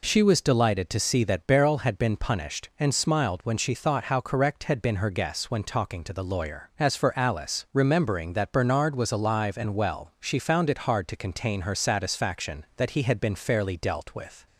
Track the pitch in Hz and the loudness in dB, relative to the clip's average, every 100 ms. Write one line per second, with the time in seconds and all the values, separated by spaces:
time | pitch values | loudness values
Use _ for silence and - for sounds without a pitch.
0 | - 220 208 175 - 120 117 95 90 110 | 2 4 6 4 4 4 4 2 -2 -2
1 | - 127 104 92 - 135 147 151 127 98 | 0 2 2 0 4 4 4 2 -2 0
2 | 117 104 - 101 76 - - _ 143 - | 0 0 0 -2 -4 -10 -12 _ 0 2
3 | - 156 123 90 117 110 - 120 160 139 | 0 2 0 -2 -4 -2 -2 -2 0 -2
4 | - 131 - 135 139 - - 135 120 98 | 0 -2 0 0 0 0 -4 0 0 0
5 | 107 92 85 - - 113 101 123 98 90 | -2 -2 -4 -6 -4 -4 -2 -4 -4 -8
6 | 78 92 92 92 78 76 - - 143 - | -8 -8 -4 -2 -4 -8 -16 -2 -2 2
7 | 135 131 127 90 - - - 135 135 165 | 0 2 0 -2 -6 -8 -2 2 4 4
8 | 135 90 82 95 101 139 123 135 156 135 | 2 -2 -2 -4 0 0 2 2 2 0
9 | 113 107 107 110 107 101 110 101 101 80 | -2 0 0 0 -2 -2 -4 0 -2 -2
10 | - _ - 139 - 165 160 131 - 110 | -12 _ -4 -2 0 2 2 0 0 0
11 | 87 107 95 - 120 98 92 95 - 104 | -2 -6 -6 -4 -2 -2 -2 -2 0 0
12 | 92 - 101 90 - 78 - - 123 151 | 0 -2 -4 -4 -8 -10 -14 -4 -2 0
13 | 127 110 110 98 - 113 98 87 - 78 | 0 0 0 -2 0 0 0 -2 -2 -4
14 | - - - - _ | -8 -12 -12 -16 _